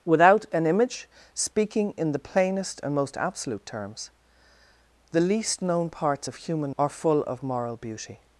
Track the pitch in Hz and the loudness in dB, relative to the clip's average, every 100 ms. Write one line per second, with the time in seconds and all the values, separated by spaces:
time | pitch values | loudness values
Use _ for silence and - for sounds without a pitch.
0 | - 160 175 214 - 170 160 185 254 - | 4 8 8 8 2 0 2 4 2 -2
1 | - - - - - - 208 226 208 - | -16 -20 -14 -6 -2 0 0 0 -2 -2
2 | 156 143 - 190 185 190 185 - 139 143 | -2 -2 -2 0 2 -2 -6 -8 -2 -2
3 | 139 - 175 - - 104 - 110 101 113 | -2 -4 -6 -4 -6 -6 -8 -10 -10 -12
4 | - _ _ _ _ _ _ _ _ _ | -16 _ _ _ _ _ _ _ _ _
5 | _ 165 175 220 214 - 180 170 170 - | _ 0 2 0 -2 -4 0 0 -2 -2
6 | 156 139 - - - 160 143 135 143 - | -2 -2 -6 -10 -6 -4 -4 -2 -2 0
7 | 165 151 - 123 135 127 120 117 117 110 | 2 2 0 -6 -4 -4 -4 -8 -10 -12
8 | - 104 _ | -14 -18 _